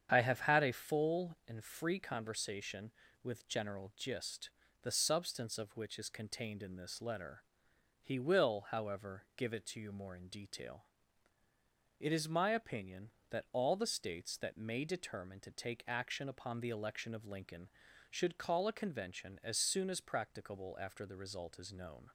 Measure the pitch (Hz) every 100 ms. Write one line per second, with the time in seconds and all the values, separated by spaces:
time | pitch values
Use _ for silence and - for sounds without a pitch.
0 | - 123 123 127 - 151 139 - - 151
1 | 156 170 175 160 - 113 - - 165 185
2 | - 123 110 107 - 101 - 98 110 _
3 | - _ 123 117 - 120 104 98 95 -
4 | 131 101 - - - _ _ _ 123 -
5 | - 156 175 - 113 - 107 - 104 -
6 | 104 - 107 - 113 104 101 92 87 -
7 | 117 107 82 69 _ _ _ _ _ _
8 | - 131 131 190 139 104 - 113 104 98
9 | 98 95 - - 123 110 - 117 104 101
10 | 98 90 90 104 101 - 60 65 - _
11 | _ _ _ _ _ _ _ _ _ _
12 | 143 160 156 165 196 226 - 117 95 92
13 | 107 _ _ 113 - 127 131 190 226 -
14 | 101 85 - - 107 - 110 117 156 180
15 | - 104 90 98 - - 120 120 - 120
16 | 123 - 139 120 123 120 120 110 107 -
17 | 113 110 107 98 95 87 92 - - -
18 | - - 180 - - 170 208 - 208 127
19 | 92 - 95 98 107 110 - 190 190 180
20 | - 123 107 - - 98 95 - 95 -
21 | 101 95 98 95 85 - 92 95 87 65
22 | -